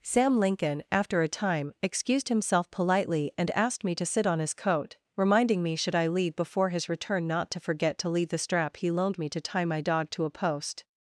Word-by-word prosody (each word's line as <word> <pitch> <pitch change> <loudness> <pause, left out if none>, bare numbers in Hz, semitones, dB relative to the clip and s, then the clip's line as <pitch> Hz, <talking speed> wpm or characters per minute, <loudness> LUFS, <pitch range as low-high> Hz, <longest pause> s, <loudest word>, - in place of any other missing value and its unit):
Sam 250 0 +4
Lincoln, 175 -7 0
after 195 -3 +2
a 160 - +3
time, 160 -4 -2
excused 255 +8 0
himself 195 -6 +2
politely 180 -5 +1
and 175 -2 0
asked 230 +5 0
me 185 -4 0
to 175 - -2
sit 215 +5 +1
on 170 -4 +2
his 155 -1 -2
coat, 175 -8 -1 0.2
reminding 205 +1 +4
me 165 -1 -1
should 180 +3 -1
I 170 -1 +3
leave 170 -1 0
before 190 +3 0
his 175 -3 -3
return 170 +1 -2
not 165 +1 -2
to 180 - -3
forget 160 -2 -1
to 175 - -1
leave 170 0 0
the 165 - -2
strap 165 -2 0
he 175 - -1
loaned 185 +2 0
me 155 -2 -3
to 165 - -4
tie 180 +3 -2
my 160 -2 -1
dog 160 0 0
to 165 - -2
a 155 - -4
post. 150 -4 -4
175 Hz, 225 wpm, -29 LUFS, 160-195 Hz, 0.2 s, Sam